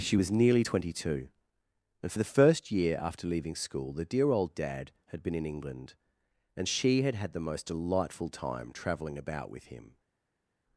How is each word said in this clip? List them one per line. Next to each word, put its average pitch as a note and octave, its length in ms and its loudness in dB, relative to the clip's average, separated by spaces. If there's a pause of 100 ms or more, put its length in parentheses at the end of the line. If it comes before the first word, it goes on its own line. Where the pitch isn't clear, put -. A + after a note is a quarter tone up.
She G#2+ 160 2
was F#2+ 160 4
nearly A#2+ 320 6
twenty E2+ 320 0
two, C#2+ 360 -4 (720)
and F2 80 -4
for - 80 -6
the G#2+ 140 -2
first D3+ 380 6
year F2 320 2
after E2+ 280 -4
leaving D#2+ 260 -2
school C#2 380 -6
the D#2+ 120 -4
dear C3 240 2
old G2 240 2
dad C#2 380 -6 (200)
had D#2 120 -10
been E2+ 140 -2
in D#2 100 -2
England, C#2+ 480 -8 (640)
and F#2 100 -2
she C3 360 2
had C3+ 120 0
had G2 180 -4
the E2+ 80 -6
most D#2 260 -4
delightful E2+ 640 -2
time B1 440 -8
travelling D#2 440 -6
about C#2+ 340 -8
with - 160 -16
him. A1+ 280 -18 (800)